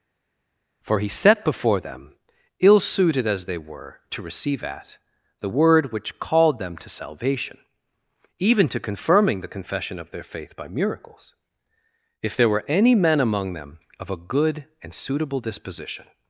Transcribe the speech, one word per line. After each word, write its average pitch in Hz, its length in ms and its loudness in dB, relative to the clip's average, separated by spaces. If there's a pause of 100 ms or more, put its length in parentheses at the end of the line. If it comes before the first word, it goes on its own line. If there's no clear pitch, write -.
(840)
For 107 160 0
He 101 100 -2
set - 360 4
before 110 360 2
them, 65 340 -14 (460)
ill 202 200 8
suited 139 460 2
as 95 200 -2
they 90 100 -4
were 76 440 -12 (100)
to - 120 -8
receive 127 400 -4
at, 71 360 -12 (420)
the 101 80 -4
Word 147 460 2
which - 260 -8
called 160 400 2
them 90 200 -8
to - 100 -14
salvation; 117 720 -6 (800)
even 214 300 4
to 120 120 -4
confirming 135 600 0
the 87 120 -12
confession 95 440 -6
of 82 120 -12
their 87 120 -10
faith - 340 -12
by 80 120 -12
miracles, - 680 -8 (880)
if 110 120 -4
there 120 140 4
were 104 180 0
any 220 280 4
men 160 260 2
among 101 320 0
them 76 280 -12 (180)
of 90 100 -10
a 87 160 -6
good 143 400 -2 (180)
and 85 120 -12
suitable 139 460 -4
disposition. - 640 -10 (240)